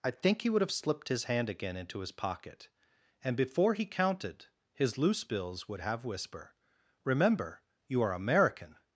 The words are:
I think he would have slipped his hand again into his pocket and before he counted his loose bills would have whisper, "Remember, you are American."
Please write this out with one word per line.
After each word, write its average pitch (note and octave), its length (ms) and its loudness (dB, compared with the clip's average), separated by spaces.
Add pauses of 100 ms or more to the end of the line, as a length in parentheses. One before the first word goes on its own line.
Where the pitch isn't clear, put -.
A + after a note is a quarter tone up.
I B2+ 80 -2
think G3+ 300 2
he A#3 80 0
would G#3+ 120 4
have F3 100 0
slipped - 380 -2
his B2 160 0
hand A#2+ 240 0
again F#2+ 260 -6
into F#2 240 -8
his F#2 120 -8
pocket - 580 -8 (540)
and B2 140 -2
before E3+ 360 2
he G#3 120 -2
counted F#3 600 -2 (260)
his C3 240 0
loose F3+ 260 2
bills F#2 460 -6
would G2+ 120 -8
have A2+ 240 -4
whisper, F#2 500 -10 (480)
"Remember, C3+ 600 2 (240)
you B2 160 2
are G2 100 2
American." G#2 640 2 (180)